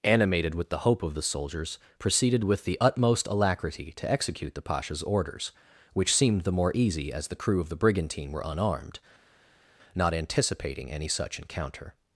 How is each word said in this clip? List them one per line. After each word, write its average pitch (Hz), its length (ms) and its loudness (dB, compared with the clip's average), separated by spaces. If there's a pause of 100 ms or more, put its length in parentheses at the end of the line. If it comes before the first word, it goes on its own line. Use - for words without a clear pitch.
Animated 98 520 4
with 85 140 -2
the 78 100 -2
hope 120 240 4
of 80 100 -2
the 73 80 -4
soldiers 73 560 -4 (220)
proceeded 120 460 2
with 98 180 2
the - 160 -2
utmost 120 480 4
alacrity 98 680 0
to - 120 -4
execute - 460 -2
the 71 60 -8
pasha's 76 420 -4
orders, 92 480 -2 (420)
which 95 220 2
seemed 107 280 4
the 92 100 0
more 90 200 2
easy 80 380 0
as - 160 -6
the 90 80 -8
crew 101 240 0
of 80 100 -2
the 82 80 -6
brigantine 80 540 0
were 76 140 -6
unarmed, 85 560 -4 (960)
not 85 180 2
anticipating 71 760 -2
any 76 180 -6
such - 320 -6
encounter. - 560 -10 (200)